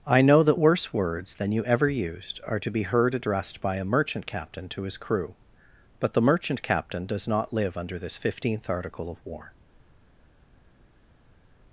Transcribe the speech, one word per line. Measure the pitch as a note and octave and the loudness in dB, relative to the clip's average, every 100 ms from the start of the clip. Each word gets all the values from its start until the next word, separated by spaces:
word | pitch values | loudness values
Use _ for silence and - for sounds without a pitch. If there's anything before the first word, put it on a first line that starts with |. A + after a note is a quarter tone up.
I | - C3 | 4 6
know | C3+ D3+ | 8 8
that | D3+ | 6
worse | D3 D#3 F3 - | 6 4 4 0
words | A2 F2+ E2 F#2 | -2 -2 -2 -8
than | - G2+ | -6 -2
you | G#2+ | 0
ever | A2+ A#2+ C#3+ | 2 2 2
used | C3+ E2+ F2 - - - | 0 -4 -6 -12 -12 -4
are | G#2+ | -4
to | A2+ | -2
be | G#2+ | -2
heard | F#2 A#2+ B2 | 0 2 2
addressed | B2 G#2+ F#2+ - - | 0 -2 -2 -2 -4
by | G2+ | -2
a | F#2+ | -2
merchant | F#2+ B2+ D3 G#2+ | 0 0 0 -6
captain | - F#2+ D#2 - F#2 | -6 -10 -10 -12 -10
to | - | -8
his | F#2+ | -6
crew; | - - G#2 D#2 - - _ _ - _ _ | -6 -2 -2 -2 -12 -20 _ _ -20 _ _
but | B2 | 0
the | A#2+ | 4
merchant | A#2+ E3+ - C3+ | 4 2 0 -6
captain | - F2 - F2+ | 0 0 0 -8
does | F#2+ G2+ - | -4 -4 0
not | G#2+ - | -2 -2
live | A2+ G2 F2 | -2 -2 -4
under | F2 F2+ | -8 -8
this | F2 - | -6 -2
Fifteenth | A2+ - A#2+ G#2+ - | -4 -2 -4 -4 -4
Article | F2+ F2 - E2+ | -6 -6 -8 -10
of | E2+ | -10
War. | - D#2+ - _ _ - _ - _ _ - _ _ _ _ _ _ _ _ _ _ _ _ _ - | -12 -14 -16 _ _ -20 _ -20 _ _ -20 _ _ _ _ _ _ _ _ _ _ _ _ _ -20